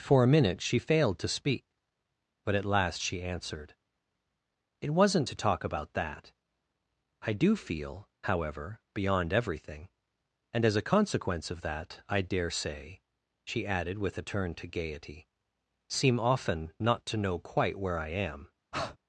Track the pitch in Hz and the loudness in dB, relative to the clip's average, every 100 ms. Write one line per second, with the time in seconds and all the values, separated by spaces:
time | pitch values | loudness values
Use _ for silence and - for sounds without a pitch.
0 | - 139 120 156 107 92 - 120 - 156 | 6 6 8 8 6 2 -2 -2 2 2
1 | 127 87 - - 147 123 _ _ _ _ | 2 0 -4 -4 -2 -4 _ _ _ _
2 | _ _ _ _ - 101 98 101 90 - | _ _ _ _ -2 0 2 2 2 -2
3 | - 92 90 87 - 80 76 _ _ _ | -6 -6 -6 -6 -8 -10 -12 _ _ _
4 | _ _ _ _ _ _ _ _ 143 160 | _ _ _ _ _ _ _ _ -2 4
5 | 202 190 120 - 107 90 95 85 76 - | 6 4 0 0 0 0 -2 -4 -4 -4
6 | 82 - - _ _ _ _ _ _ _ | -4 -8 -16 _ _ _ _ _ _ _
7 | _ _ - 104 185 220 - 80 71 73 | _ _ -4 4 4 4 -2 -4 -4 -10
8 | - _ - 90 78 73 76 110 _ - | -16 _ -2 0 0 -6 -10 -12 _ -4
9 | 98 95 85 101 120 78 - 76 80 _ | 0 2 2 0 0 -8 -10 -16 -16 _
10 | _ _ _ _ _ 120 113 104 - 196 | _ _ _ _ _ 2 4 2 2 2
11 | 208 - - 85 - 85 82 76 - - | 2 -2 -2 -4 -6 -8 -6 -6 -8 -16
12 | - 101 92 92 85 - 82 73 71 95 | -2 -2 0 -2 -2 -4 -6 -8 -14 -20
13 | _ _ _ _ - 120 101 92 85 101 | _ _ _ _ -8 -6 -2 -2 -2 -2
14 | 95 - 85 104 90 82 87 87 82 73 | -4 -4 -4 -2 -2 -4 -8 -6 -6 -8
15 | - 76 _ _ _ _ _ _ _ - | -14 -16 _ _ _ _ _ _ _ 2
16 | 135 120 117 131 - 90 98 _ 110 117 | 4 4 2 2 0 -4 -6 _ 0 0
17 | - 110 101 87 - - 107 90 95 85 | -2 -2 0 -2 -2 0 0 -2 -4 -2
18 | 78 90 92 73 78 _ _ - - - | -2 -2 -4 -6 -16 _ _ -8 -8 -10